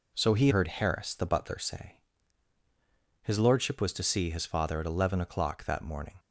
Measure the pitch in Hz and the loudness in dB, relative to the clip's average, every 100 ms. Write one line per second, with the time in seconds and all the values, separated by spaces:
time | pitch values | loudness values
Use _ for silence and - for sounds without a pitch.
0 | _ - 113 107 139 101 90 - 104 - | _ 0 2 6 6 4 2 0 0 0
1 | - - 90 85 - - - - - - | -6 -6 0 0 -2 -8 -8 -10 -16 -20
2 | _ _ _ _ _ _ _ _ _ _ | _ _ _ _ _ _ _ _ _ _
3 | _ _ - 104 117 127 - - 98 - | _ _ -4 2 4 4 0 -2 -2 -2
4 | 92 104 85 82 - 82 80 78 80 82 | -2 0 -2 -4 -4 -2 0 -2 -2 0
5 | 92 92 87 - 76 - - 76 - 73 | 0 0 -2 -2 -2 -4 -6 -6 -4 -8
6 | 73 - _ | -10 -14 _